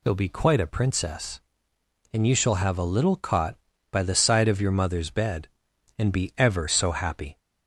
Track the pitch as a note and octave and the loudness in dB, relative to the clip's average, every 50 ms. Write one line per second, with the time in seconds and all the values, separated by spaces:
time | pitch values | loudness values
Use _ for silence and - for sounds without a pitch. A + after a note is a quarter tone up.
0 | _ B2 G2+ F#2+ G2+ F2+ - - - D#3+ D#3 A#2 F2 D#2 - - C3 C3 - - | _ 0 0 0 -2 -4 -4 0 2 2 2 2 0 -2 -2 -2 -2 -2 0 -2
1 | - E2+ - - - - - - _ _ _ _ _ _ _ _ _ _ _ _ | -6 -6 -8 -10 -12 -12 -14 -16 _ _ _ _ _ _ _ _ _ _ _ _
2 | _ _ - A2 A2 A#2 C3 - - B2 G#2+ F2+ G2 G2 F#2 F2+ F2 F2 F#2 A2 | _ _ -2 0 2 2 2 2 2 2 2 2 2 0 0 0 -2 0 0 2
3 | D3 F#3+ F#3+ - - - - F2 D#2+ E2 - _ _ _ _ _ _ _ - G2 | 2 2 0 -2 -2 -2 0 0 0 -2 -6 _ _ _ _ _ _ _ -2 -2
4 | F#2+ F#2 F#2+ - - - A#2 A2 A2 A2 G2+ F#2+ G2+ G2 F#2+ F#2+ F#2 F#2 F2+ E2+ | -2 0 0 2 2 4 4 4 4 2 2 2 0 0 2 2 0 0 -2 -4
5 | D#2+ D#2+ - G#2 A2 A2 F2 E2 D#2+ _ _ _ _ _ _ _ _ _ _ - | -4 -4 -4 -4 -4 -4 -6 -8 -12 _ _ _ _ _ _ _ _ _ _ -2
6 | A2 G#2 F#2 F#2 F#2 - _ - C3 A#2+ G2 F2+ D#2 D2+ - - - F2+ E2 - | -2 0 0 0 -2 -4 _ 2 2 2 4 0 -2 -2 0 0 0 0 -2 -2
7 | - E2 D#2+ - - C#2+ - _ _ _ _ _ _ | -4 -6 -6 -6 -12 -12 -12 _ _ _ _ _ _